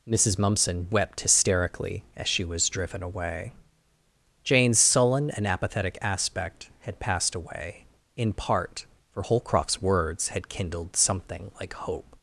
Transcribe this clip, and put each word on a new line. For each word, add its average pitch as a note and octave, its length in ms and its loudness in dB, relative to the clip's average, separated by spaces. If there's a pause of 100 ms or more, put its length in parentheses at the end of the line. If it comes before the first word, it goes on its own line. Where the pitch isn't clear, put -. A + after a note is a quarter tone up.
Missus A2 300 2
Mumpson F#2+ 560 2
wept G2+ 300 0
hysterically F#2 800 2 (140)
as - 100 -6
she - 160 -2
was E2+ 260 -2
driven F2+ 340 -6
away. F2+ 500 -8 (880)
Jane's B2 360 4
sullen C3 520 4
and G#2 140 -2
apathetic F#2+ 560 -2
aspect - 680 -4 (120)
had - 180 -10
passed - 360 -2
away - 500 -10 (320)
in A2+ 160 0
part - 520 -2 (280)
for G2+ 80 -6
Holcroft's - 640 0
words F2+ 460 0
had - 200 -6
kindled E2+ 460 -6
something F#2 640 -2
like F#2+ 160 -10
hope. - 480 -8